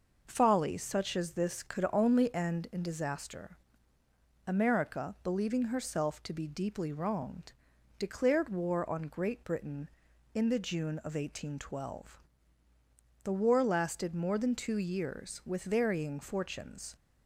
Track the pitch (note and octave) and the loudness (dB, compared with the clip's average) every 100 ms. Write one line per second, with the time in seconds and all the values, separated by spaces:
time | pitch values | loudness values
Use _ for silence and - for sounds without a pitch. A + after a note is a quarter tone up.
0 | _ _ - - E4+ F#3+ D3+ E2+ - G3 | _ _ -8 4 6 6 4 -4 -2 -2
1 | F#3+ F#3 E3+ F3 F3 - - - F#3 G3+ | 0 -2 -2 0 0 -2 -8 -2 2 4
2 | A3+ B3 B3 - E3+ E3+ E3+ F3+ E3+ D#3+ | 6 6 4 2 0 -2 -2 -4 -4 -2
3 | D3 C#3+ - - - - _ _ _ _ | -4 -4 -8 -12 -14 -18 _ _ _ _
4 | _ _ _ _ - F#3+ A3+ A3 D3 - | _ _ _ _ -2 2 4 4 2 -4
5 | D3 G3+ F3+ F#3+ G#3+ B3+ A#3 B3+ - E3 | -6 -4 -2 0 0 0 0 -2 -2 0
6 | D3+ - - D#3+ D#3 D3 G3+ G#3 D#3+ D3 | 0 -2 -8 -6 -6 -4 -4 -2 -4 -2
7 | F#3 G3+ C3+ F3 - - _ _ _ - | -2 -2 -4 -10 -16 -20 _ _ _ -8
8 | G3 - B3+ D4+ D#4+ F3+ F3 F3 - D#3+ | -8 2 4 4 2 -2 0 0 0 -4
9 | D#3 - F#3+ B3 - E3 D3 C#3+ D3+ _ | -4 -2 -2 -2 -4 -4 -4 -8 -10 _
10 | _ _ _ A3 A3+ B3 F#3 E3+ D#3 D#3 | _ _ _ 0 2 2 0 -2 -2 -2
11 | - D#3 D3 - D3 C#3+ - C#3 C3+ - | -4 -4 -4 -6 -8 -8 -8 -8 -8 -10
12 | - - _ _ _ _ _ _ _ _ | -14 -20 _ _ _ _ _ _ _ _
13 | _ _ - F#3+ A3 B3 B3+ F3 E3+ - | _ _ -2 2 6 6 6 4 2 -2
14 | F3+ E3+ F3 G#3+ B3 A#3+ - G#3+ F3+ F#3 | -4 0 0 2 2 0 -2 -2 0 -2
15 | D#3 - - - - F3+ F#3 G#3+ A#3 F3 | -2 -6 -12 -12 -6 -4 0 2 2 0
16 | D3+ C#3+ - G3 F#3 - - - - - | -2 -6 -4 -4 -4 -8 -10 -12 -14 -16
17 | _ _ | _ _